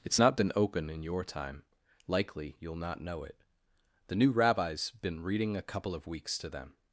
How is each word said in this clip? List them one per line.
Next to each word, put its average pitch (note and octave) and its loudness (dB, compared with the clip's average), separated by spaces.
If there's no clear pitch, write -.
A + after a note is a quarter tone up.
It's - 2
not B2+ 8
been F#2+ 4
open F#2+ 2
in D#2+ -8
your F2 -4
time; C#2+ -8
likely D#2 -2
you'll E2 -8
not E2+ -6
know E2+ -6
it. - -16
The - -4
new B2+ 6
rabbi's A2 2
been E2 -4
reading G#2 -2
a F2+ -6
couple F#2+ -6
of D#2 -10
weeks E2 -6
to E2 -8
them. C#2+ -12